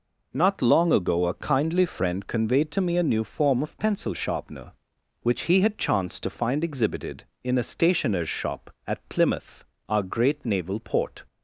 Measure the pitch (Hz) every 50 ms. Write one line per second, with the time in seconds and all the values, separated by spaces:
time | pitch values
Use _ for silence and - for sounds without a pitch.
0 | _ _ _ _ _ _ - 131 165 196 196 - 139 117 139 160 175 175 143 104
1 | 87 90 85 87 90 87 - _ - - 143 131 151 160 165 180 185 - - -
2 | 98 90 87 95 - - - 110 113 107 123 139 156 - - 196 185 175 170 175
3 | 175 147 113 110 110 - - - 151 143 131 120 147 - - - - 220 208 -
4 | - 110 87 - - - 85 76 - - 78 67 64 - - _ _ _ _ _
5 | _ _ _ _ _ 117 120 - - - 180 190 185 214 208 - - - 117 101
6 | 92 92 - - - 101 - - 117 117 135 151 160 165 143 131 117 92 78 80
7 | 76 78 71 - - _ _ _ _ 127 127 127 117 - - - 165 170 185 -
8 | - 123 101 90 82 - - - - 80 71 - _ - - _ _ - 107 -
9 | _ _ - 170 170 139 92 - - - - - - _ _ _ _ - 107 107
10 | 98 92 - 113 120 139 139 _ - 120 104 95 85 85 98 117 _ - - 117
11 | 78 - _ - - _ _ _